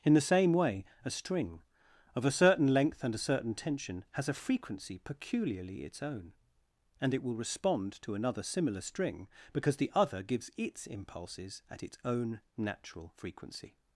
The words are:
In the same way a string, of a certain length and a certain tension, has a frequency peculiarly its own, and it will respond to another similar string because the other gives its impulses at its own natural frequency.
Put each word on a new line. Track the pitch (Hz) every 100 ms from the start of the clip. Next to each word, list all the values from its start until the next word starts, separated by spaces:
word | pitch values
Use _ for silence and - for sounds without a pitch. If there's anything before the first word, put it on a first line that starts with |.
In | 151
the | 151
same | 143 185 185
way | 170 160 98 - -
a | 131
string, | - - 185 92 82 _ _ _ _ _
of | -
a | 135
certain | - 180 175 139
length | 135 147 -
and | 123
a | 110
certain | - 135 117
tension, | 107 165 143 - 90 -
has | - 139
a |
frequency | 143 - 254 - 104 - 92
peculiarly | - 139 - 240 190 95 92 95
its | 71 -
own, | 147 123 85 - _ _ _ _ _ _
and | 135
it | 131
will | 123
respond | 113 110 - 196 143 98 -
to | -
another | 101 123 107
similar | - 185 151 95
string | - - 175 87 92 - -
because | 147 147 135
the | 135
other | - 202 95
gives | 98 120 - -
its | 226 - -
impulses | 101 95 87 87 - 92 - _
at | -
its | - -
own | 123 120 117 110 _ -
natural | 104 98 - 87 82
frequency. | _ 92 - - - - _ _